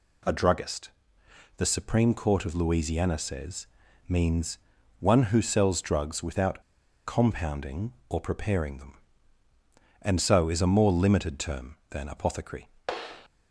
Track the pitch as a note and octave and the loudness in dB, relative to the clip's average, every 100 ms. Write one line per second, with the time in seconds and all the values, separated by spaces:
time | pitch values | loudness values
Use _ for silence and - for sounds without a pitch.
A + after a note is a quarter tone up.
0 | _ _ - D#2+ F2+ F2+ - - - _ | _ _ -6 2 2 2 -2 -12 -14 _
1 | _ _ _ - - - F#2 - - A2+ | _ _ _ -20 -20 -4 -2 -2 -2 2
2 | A#2 A2 G#2+ G2 F2+ E2+ E2 E2+ D#2 D#2+ | 2 2 2 0 0 -2 2 0 0 0
3 | F2+ D#2 - C#2 C#2+ - - _ _ _ | 0 -2 -6 -10 -10 -14 -16 _ _ _
4 | - F2+ E2 E2 E2+ - _ _ _ _ | -2 0 2 0 -4 -10 _ _ _ _
5 | F2+ A#2+ A2+ A2+ - A2 G2 F2 - D2+ | 4 4 4 2 2 2 2 0 -2 -2
6 | D2+ - E2+ G2+ F#2+ - _ _ _ _ | -2 -6 -6 0 -2 -2 _ _ _ _
7 | - - A#2+ - D#2+ C#2+ C#2+ D2 A2+ - | -6 0 0 0 -6 -6 -8 -8 -8 -10
8 | _ - - F2 - F#2+ D2 C2+ C2+ - | _ -6 -4 -6 -2 -2 -2 -8 -18 -20
9 | _ _ _ _ _ _ _ _ _ _ | _ _ _ _ _ _ _ _ _ _
10 | G#2 F2+ - G2 D#2+ E2 F#2 G2+ G#2+ F2 | -2 0 4 4 4 2 4 4 4 4
11 | G2 G2 D#2+ C#2 - C2+ B1+ - _ D#2 | 4 2 0 -8 -8 -8 -10 -20 _ -10
12 | C#2+ C#2+ F2+ - - C#2+ - _ - - | -10 -4 -4 -4 -12 -14 -16 _ -10 -10
13 | - - - _ _ | -12 -18 -20 _ _